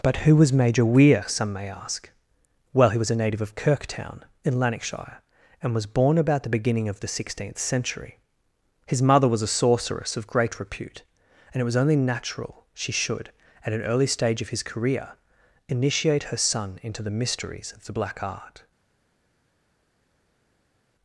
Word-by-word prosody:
But 130 -1 +2
who 155 0 +6
was 155 -3 +7
Major 125 -2 +4
Weir? 135 +5 +7
some 105 -3 -2
may 100 0 -9
ask. 90 -2 -8 0.6
Well, 130 -2 +7
he 115 - -1
was 115 0 0
a - - +1
native 110 -1 -1
of 105 0 -6
Kirktown, 145 +3 -3 0.2
in 125 - 0
Lanarkshire, 120 -3 -4 0.4
and 120 -3 -2
was 110 -2 -2
born 130 +9 +3
about 155 -4 +2
the 115 - -8
beginning 115 -1 0
of 100 - -9
the - - -7
sixteenth - - -7
century. 125 -1 -3 0.7
His 135 - -1
mother 135 +1 +6
was 115 -2 0
a - - -2
sorceress 120 +3 +1
of 115 - -6
great 115 0 -1
repute, - - -11 0.5
and 130 - -2
it - - 0
was 120 +1 -1
only 145 +5 +4
natural 125 -4 -3
she - - -5
should, - - -2 0.3
at 115 - -4
an 110 0 -3
early 120 +6 +1
stage 115 -2 0
of 115 - -7
his 120 -3 -4
career, 125 +3 -3 0.6
initiate 145 +3 +1
her 120 - -7
son 100 -5 0
into 115 0 -9
the 105 - -6
mysteries 120 +4 -5
of - - -26
the - - -12
black - - -6
art. - - -11
120 Hz, 170 wpm, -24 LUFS, 110-130 Hz, 0.7 s, was